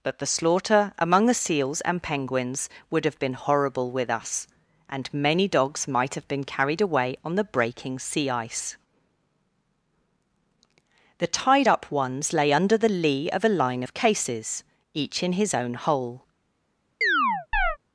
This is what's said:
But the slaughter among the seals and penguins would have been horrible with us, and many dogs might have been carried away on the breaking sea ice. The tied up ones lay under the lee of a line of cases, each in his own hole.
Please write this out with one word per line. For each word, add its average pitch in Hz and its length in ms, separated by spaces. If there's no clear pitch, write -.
But - 160
the 139 60
slaughter 190 720
among 180 300
the 247 120
seals 143 420
and 175 200
penguins 131 680
would 156 160
have 147 140
been 131 160
horrible 131 560
with 123 180
us, - 380
and 135 240
many 151 340
dogs 143 400
might 131 280
have 156 120
been 139 160
carried 139 380
away 135 420
on 165 120
the 208 80
breaking 131 560
sea 143 300
ice. 120 480
The 170 80
tied 269 420
up - 240
ones 135 400
lay 147 220
under 190 240
the 220 120
lee 160 420
of 185 120
a 220 60
line 127 340
of 127 140
cases, 127 680
each - 300
in 180 120
his 202 200
own 123 200
hole. 127 520